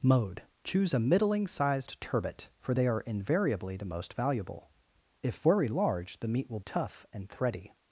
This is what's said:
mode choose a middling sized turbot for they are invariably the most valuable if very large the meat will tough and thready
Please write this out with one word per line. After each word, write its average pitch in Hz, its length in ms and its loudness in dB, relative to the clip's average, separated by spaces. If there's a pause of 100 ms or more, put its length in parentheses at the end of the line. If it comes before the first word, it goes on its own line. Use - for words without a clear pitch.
mode 120 380 4 (220)
choose 190 320 0
a 123 40 2
middling 202 460 2
sized 143 560 -2
turbot - 560 -4
for - 160 -2
they 127 160 2
are 113 140 0
invariably 104 720 0
the 98 100 -6
most 87 280 -6
valuable 123 580 -4 (520)
if 123 160 -2
very 170 280 6
large 110 540 -2
the 113 80 -2
meat 123 200 0
will 110 120 -6
tough - 520 -4
and 98 160 -10
thready 98 440 -4 (180)